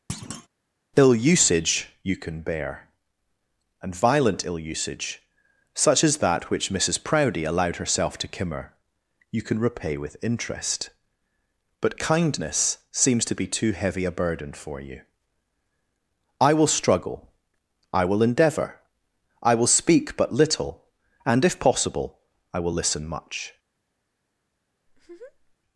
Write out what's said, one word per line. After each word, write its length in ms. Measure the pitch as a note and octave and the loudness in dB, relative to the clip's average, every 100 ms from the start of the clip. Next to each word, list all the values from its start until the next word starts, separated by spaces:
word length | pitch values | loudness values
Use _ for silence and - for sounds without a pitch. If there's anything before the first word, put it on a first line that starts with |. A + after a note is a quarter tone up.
| _ - - - _ _ _ _ _ - | _ -14 -12 -16 _ _ _ _ _ 6
"Ill 180 | C3+ | 6
usage 720 | A#2 C3 F3 - E2+ E2 - - _ | 6 4 4 4 2 0 -4 -6 _
you 120 | F#2+ | -6
can 260 | F#2 - D#2+ | -6 -6 -8
bear; 480 | D#2+ D#2+ C#2 C#2 _ _ _ _ _ _ _ _ _ _ | -6 -4 -6 -10 _ _ _ _ _ _ _ _ _ _
and 100 | F#2 | -12
violent 540 | F2 A#2 D3 A#2+ F2+ | 2 4 4 2 0
ill 140 | F2+ E2+ | -6 -6
usage, 640 | D#2 D#2 - C2+ - - _ _ _ _ _ | -8 -8 -8 -8 -12 -12 _ _ _ _ _
such 320 | - - E3 | 0 2 4
as 140 | D#3 C#3+ | 2 2
that 320 | F#2+ E2+ - | 0 0 -2
which 180 | F#2 - | -4 -2
Missus 300 | F#2+ - - | -2 -2 -2
Proudie 500 | - D#3 C#3 F2 D#2 | -2 0 0 0 -2
allowed 280 | E2+ F2 - | 0 -2 -4
herself 420 | E2 - D#2+ - | -4 -2 -2 -4
to 80 | - | -14
kimmer, 480 | - F#2 C#2 C2 _ _ _ _ _ _ | -8 -6 -6 -12 _ _ _ _ _ _
you 100 | A2+ | -8
can 180 | - A2 | -2 -2
repay 380 | A#2 - E2 C#2+ | -2 -2 -6 -6
with 260 | C#2+ - | -8 -6
interest; 680 | A2+ A#2 - - - - - _ _ _ _ _ _ _ _ _ | -4 -4 -6 -8 -6 -8 -8 _ _ _ _ _ _ _ _ _
but 160 | A2+ - | -4 -4
kindness 800 | - D#3+ E3 A2 D#2 - - - _ | 0 2 2 -2 -6 -2 -4 -4 _
seems 340 | - C#3+ A#2+ | -2 0 2
to 120 | - | -2
be 120 | G#2 F#2 | -4 -4
too 240 | - A2+ | -2 -2
heavy 320 | G2 F#2+ F#2+ | 0 -2 -2
a 80 | F2+ | -4
burden 420 | F2 F2 E2 C#2+ | -2 -4 -4 -8
for 280 | - - C#2 | -12 -12 -12
you." 220 | C#2 B1+ _ _ _ _ _ _ _ _ _ _ _ _ _ _ | -12 -16 _ _ _ _ _ _ _ _ _ _ _ _ _ _
"I 120 | C3+ | 4
will 140 | D#3 D#3 | 6 4
struggle. 680 | - - F#2 - B1 - _ _ _ _ _ _ | 2 2 2 0 -12 -16 _ _ _ _ _ _
I 100 | F#2 | 0
will 180 | F2+ G#2 | 2 4
endeavour. 600 | A2+ B2 D#3+ - - - _ _ _ _ _ _ | 2 4 2 2 -6 -10 _ _ _ _ _ _
I 120 | A#2 | 2
will 160 | A#2 A#2 | 4 4
speak 460 | - - E3 - - | 2 4 4 2 -4
but 160 | - | -2
little, 500 | B2+ D3+ - C#2+ - _ _ _ _ | 2 2 2 -4 -8 _ _ _ _
and, 200 | - A#2+ | 0 2
if 160 | F3 - | 2 4
possible, 580 | - - - D2 C2+ _ _ _ _ | 2 2 -2 -4 -8 _ _ _ _
I 60 | F#2 | -4
will 160 | F2 | -2
listen 320 | E2+ D#2 - | -2 -2 -4
much. 480 | D#2 D#2+ _ - - _ _ _ _ _ _ _ _ _ _ _ _ _ _ _ _ F4 B4+ _ _ _ _ | -8 -10 _ -12 -12 _ _ _ _ _ _ _ _ _ _ _ _ _ _ _ _ -20 -20 _ _ _ _